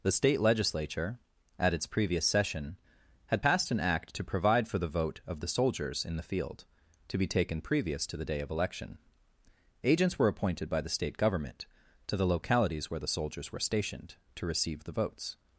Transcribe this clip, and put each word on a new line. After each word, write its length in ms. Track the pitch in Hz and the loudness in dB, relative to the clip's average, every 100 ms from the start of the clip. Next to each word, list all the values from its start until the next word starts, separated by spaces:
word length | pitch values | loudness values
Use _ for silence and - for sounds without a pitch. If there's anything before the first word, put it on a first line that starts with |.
The 80 | 98 | 2
State 300 | - 139 139 | 4 2 4
Legislature, 760 | 110 113 101 80 76 - 85 120 _ _ _ - | 4 4 2 0 -4 -2 -2 -4 _ _ _ 0
at 160 | 90 | 0
its 100 | 82 | 2
previous 400 | - - 101 85 | -2 0 2 2
session, 520 | - 104 104 80 71 95 _ _ _ _ _ | 2 2 2 -4 -8 -10 _ _ _ _ _
had 160 | 110 | 0
passed 300 | 143 185 - | 2 2 0
an 100 | 117 | 0
act 340 | 87 82 - | 2 0 -2
to 100 | - | -8
provide 440 | - 92 104 120 - | -2 2 4 4 2
for 100 | 98 | -2
the 120 | 82 | 0
vote 320 | 85 80 - | 0 0 -4
of 140 | - 80 | -8 -6
the 80 | 82 | -4
soldiers 580 | - 127 - 67 71 | 0 0 0 -4 -4
in 120 | - 82 | -4 -4
the 60 | |
field, 420 | - 95 - - - _ _ _ - | -2 -4 -4 -8 -18 _ _ _ -6
to 100 | 98 | -2
be 120 | 95 | 2
taken 320 | 95 87 80 | 2 0 -2
previous 440 | - 151 90 71 - | 0 -2 0 -4 -6
to 100 | 73 | -6
the 80 | |
day 160 | 73 73 | -4 -4
of 100 | 71 | -2
election. 480 | 80 92 - - - _ _ _ _ - _ _ _ | -2 -2 -2 -12 -14 _ _ _ _ -20 _ _ _
Agents 340 | 123 165 185 - | 2 4 2 4
were 80 | 117 | 2
appointed 420 | - 98 82 82 | 4 -2 -2 -2
by 120 | 80 | -2
the 80 | 73 | -2
State 280 | - 78 - | -2 -4 2
government, 500 | 107 92 69 - - _ _ _ - | 2 2 -4 -10 -20 _ _ _ -6
to 80 | 95 | 0
the 100 | 90 | 2
localities 640 | 85 - 123 95 78 - | 2 2 2 2 0 -4
where 80 | 80 | -6
the 80 | - | -4
soldiers 460 | - 76 - - | -4 -4 -6 -10
were 80 | - | -6
stationed, 560 | - 107 - - - - _ | -2 0 -2 -8 -14 -20 _
to 120 | - 87 | -6 -4
receive 360 | 80 85 76 | -2 -2 -4
the 100 | - | -6
votes. 440 | 82 104 - - - _ | -2 -4 -4 -12 -12 _